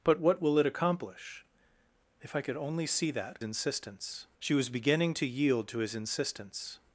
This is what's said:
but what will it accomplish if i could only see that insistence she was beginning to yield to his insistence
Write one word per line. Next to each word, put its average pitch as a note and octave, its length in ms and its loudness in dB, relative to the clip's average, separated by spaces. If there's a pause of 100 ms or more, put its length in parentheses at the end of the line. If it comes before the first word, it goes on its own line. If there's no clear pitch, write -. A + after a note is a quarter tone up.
but D#3 160 6
what E3+ 220 4
will D3+ 180 6
it D3 60 6
accomplish - 800 -2 (760)
if - 140 -12
i D3 60 0
could C3 160 -4
only D#3+ 280 -2
see D#3 260 0
that A#2+ 300 -6
insistence - 840 -6 (100)
she - 160 -2
was C3+ 140 2
beginning C#3+ 460 2
to - 120 -2
yield B2+ 420 2
to A#2+ 100 -6
his A2 160 -2
insistence - 840 -6 (140)